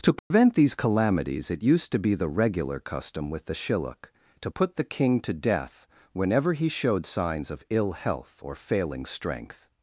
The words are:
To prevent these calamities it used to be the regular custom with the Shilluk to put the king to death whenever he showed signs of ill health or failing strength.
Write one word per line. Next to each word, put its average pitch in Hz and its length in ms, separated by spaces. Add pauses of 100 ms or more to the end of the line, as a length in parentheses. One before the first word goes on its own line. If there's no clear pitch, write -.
To 156 100
prevent 233 420
these 143 180
calamities 92 760
it 78 100
used 151 300
to 117 80
be 101 160
the 87 120
regular 78 520
custom 73 500
with 78 160
the - 80
Shilluk 78 560 (320)
to - 80
put 180 300
the 156 80
king 127 360
to 101 120
death 82 540 (260)
whenever 117 400
he 160 160
showed 104 360
signs 80 460
of 76 180
ill 107 220
health - 500
or 69 140
failing 73 500
strength. - 640 (160)